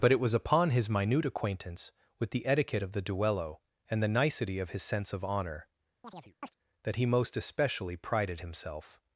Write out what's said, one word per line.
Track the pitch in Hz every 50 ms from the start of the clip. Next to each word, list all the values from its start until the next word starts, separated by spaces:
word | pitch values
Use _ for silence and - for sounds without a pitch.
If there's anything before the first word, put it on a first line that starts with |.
But | - 123
it | 131 117
was | 127 117 113
upon | 113 - - 151 165 175 165
his | 120 123 110 104
minute | 110 98 98 104 123 151 160
acquaintance | 139 - - - 104 98 - - 90 87 - - - _ _ _ _ _
with | _ 120 107
the | - 127 -
etiquette | 131 139 151 143 - - 104
of | 101 92
the | 101 104
duello, | 92 101 95 92 107 107 107 92 82 78 78 - _ _ _ _ _ _
and | 110 110
the | 107 104
nicety | 107 120 139 156 - - 123 95 95 95
of | 92 -
his | - 98
sense | - - - 104 101 -
of | - 92 92
honor, | 92 101 101 92 85 78 78 - _ _ _ _ _ _ _ - 233 196 170 - 107 _ _ - - _ _ _ _ _ _
that | _ 113 104
he | 113 127
most | 120 123 123 120 - -
especially | - - - - - 143 131 - - 101 90 87
prided | 87 - - 117 110 104 92 87 82
himself. | 85 85 82 - - 85 76 78 - - - _ _ _ _